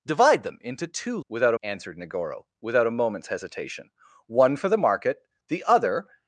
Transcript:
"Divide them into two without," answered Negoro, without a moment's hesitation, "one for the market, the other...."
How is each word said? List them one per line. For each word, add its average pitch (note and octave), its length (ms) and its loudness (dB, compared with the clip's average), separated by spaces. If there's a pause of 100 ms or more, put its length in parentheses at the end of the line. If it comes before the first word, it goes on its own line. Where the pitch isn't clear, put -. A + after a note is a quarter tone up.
"Divide F3 380 4
them - 180 -8
into C3+ 260 -8
two A#3 400 -8
without," A#2 340 4
answered G2+ 340 -10
Negoro, E2+ 500 -8 (140)
without A#2 260 2
a A2+ 40 0
moment's A2+ 380 -4
hesitation, F2 640 -10 (360)
"one C3 300 2
for F#3+ 120 -4
the G#3+ 80 2
market, B2 460 0 (260)
the - 180 -6
other...." E3 420 2 (180)